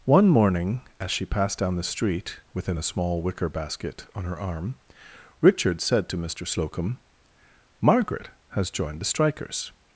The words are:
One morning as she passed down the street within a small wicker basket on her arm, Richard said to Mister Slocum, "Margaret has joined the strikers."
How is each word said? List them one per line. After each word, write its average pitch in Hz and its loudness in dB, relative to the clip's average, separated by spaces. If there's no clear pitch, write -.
One 190 8
morning 104 4
as 95 -6
she - -4
passed 98 -2
down 92 0
the 87 -2
street - -4
within 90 -4
a 80 -4
small 87 -2
wicker 87 -4
basket 78 -8
on 92 -6
her 87 -6
arm, 92 -6
Richard 98 4
said 107 0
to 90 -4
Mister 85 -8
Slocum, 87 -4
"Margaret 202 2
has 95 -2
joined 78 -6
the 85 -8
strikers." - -2